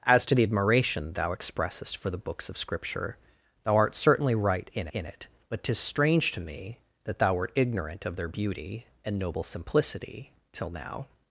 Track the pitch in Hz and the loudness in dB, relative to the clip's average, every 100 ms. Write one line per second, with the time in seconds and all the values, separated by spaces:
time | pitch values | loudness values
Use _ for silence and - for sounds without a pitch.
0 | - 123 - 127 107 104 101 120 123 - | 6 6 6 4 4 4 4 4 4 -4
1 | 78 87 82 90 - - 85 - - - | -4 -4 -2 -4 -6 -4 -4 -4 -10 -6
2 | 98 90 - 87 - - - 85 - 90 | -6 -6 -8 -8 -8 -10 -6 -6 -4 -6
3 | 90 - _ _ _ _ 110 107 107 - | -6 -10 _ _ _ _ 2 4 4 4
4 | 151 143 143 113 101 92 - - 80 - | 4 4 2 2 2 0 -4 -8 -6 -6
5 | 80 - - _ _ 110 - 113 - - | -8 -14 -20 _ _ -6 -2 -2 -2 2
6 | 147 165 - - 80 73 95 120 _ _ | 4 4 2 -4 -8 -10 -12 -14 _ _
7 | - - 98 92 92 - 127 110 78 90 | -8 2 2 4 0 2 2 0 -4 -6
8 | 104 92 85 104 104 80 78 107 - _ | -6 -4 -4 -2 -2 -4 -8 -10 -12 _
9 | - 101 92 87 - - - - - - | -4 -2 -2 -2 -6 -8 0 0 0 -6
10 | - - 131 _ _ - 85 85 65 - | -10 -12 -16 _ _ -8 -8 -8 -8 -10
11 | 139 _ _ | -12 _ _